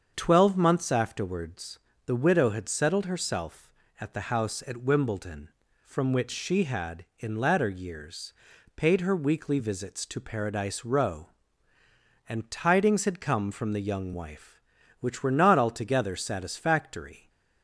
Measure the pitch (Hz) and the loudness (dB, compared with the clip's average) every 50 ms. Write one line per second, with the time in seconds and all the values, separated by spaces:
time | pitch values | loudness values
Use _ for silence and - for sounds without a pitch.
0 | _ _ _ - - - 170 175 196 202 190 185 175 165 170 170 - - 139 117 | _ _ _ -6 2 6 8 8 8 6 6 4 4 4 4 4 0 0 0 0
1 | 113 - - - 104 90 92 87 82 82 90 - - - - _ _ _ _ _ | 0 0 -2 -6 -6 -4 -4 -6 -8 -8 -12 -16 -16 -16 -16 _ _ _ _ _
2 | _ - 123 120 131 170 185 170 139 113 101 110 98 - - - 147 151 180 202 | _ -4 -2 2 4 4 6 6 4 4 2 -2 -6 -6 -2 0 2 2 2 0
3 | 196 180 180 170 - - - 90 82 78 - - - _ _ _ _ _ _ - | -2 -4 -6 -6 -4 -4 -4 -4 -6 -6 -12 -18 -20 _ _ _ _ _ _ -14
4 | 110 101 _ 104 - - 120 117 110 104 - - - 139 120 120 123 131 143 147 | -14 -8 _ -8 -4 -2 0 0 0 -2 -4 -8 -8 -10 -10 -4 0 2 2 4
5 | 143 117 104 92 - 90 80 73 76 - _ _ _ _ _ _ _ _ - - | 2 0 -2 -6 -8 -12 -14 -14 -16 -18 _ _ _ _ _ _ _ _ -4 -2
6 | 135 131 131 127 120 - - - - - 180 196 190 135 127 95 85 82 85 85 | 0 2 2 0 0 -2 -6 -10 -4 0 0 0 0 0 -2 -4 -4 -6 -8 -12
7 | 90 _ _ _ - 110 110 110 123 147 180 185 131 101 95 90 92 90 80 76 | -16 _ _ _ -8 -6 -4 0 2 2 2 2 2 -2 -2 -6 -10 -10 -10 -12
8 | 73 80 - - - - _ _ _ - - - _ _ _ - 156 160 185 190 | -14 -14 -14 -16 -16 -16 _ _ _ -20 -20 -20 _ _ _ 0 2 2 2 4
9 | 175 190 196 175 139 139 160 160 - - 143 139 113 110 101 92 98 95 _ - | 2 0 0 2 2 0 0 0 0 -2 -2 0 0 -2 -4 -4 -8 -12 _ -10
10 | - _ - 123 - - - 110 104 107 101 104 101 101 - - - 113 127 143 | -10 _ -8 -10 -8 -6 -6 -4 -4 -2 -2 -2 -2 -2 -4 -6 -4 0 2 2
11 | 131 101 82 76 90 _ _ _ _ _ _ _ _ _ _ _ _ _ _ _ | 2 0 -2 -6 -14 _ _ _ _ _ _ _ _ _ _ _ _ _ _ _
12 | _ _ _ _ _ - 117 113 110 _ - - - 170 180 196 196 214 214 190 | _ _ _ _ _ -8 -6 -6 -6 _ -12 -2 2 4 4 6 6 4 4 4
13 | - 208 175 - - 151 135 107 101 101 - - 120 107 104 104 98 104 101 95 | 0 -2 -4 -2 -2 -2 0 0 0 -4 -4 -4 -4 -4 -2 -2 -2 -2 -2 -2
14 | 95 92 90 87 82 78 76 - - - _ _ _ _ _ _ _ _ _ _ | -4 -6 -8 -8 -10 -10 -14 -18 -20 -20 _ _ _ _ _ _ _ _ _ _
15 | - 123 - - - 135 131 143 175 202 190 143 120 113 - - 120 101 135 131 | -6 -6 -4 -2 -2 0 2 6 6 6 6 6 4 2 0 -4 -4 0 0 0
16 | 110 98 90 - - - 107 95 90 87 - - - 160 160 151 - - - 85 | 0 0 -4 -6 -6 -4 -4 -6 -6 -8 -10 -4 0 0 0 0 0 -6 -14 -12
17 | 71 80 - - _ _ _ _ _ _ _ _ | -12 -14 -18 -20 _ _ _ _ _ _ _ _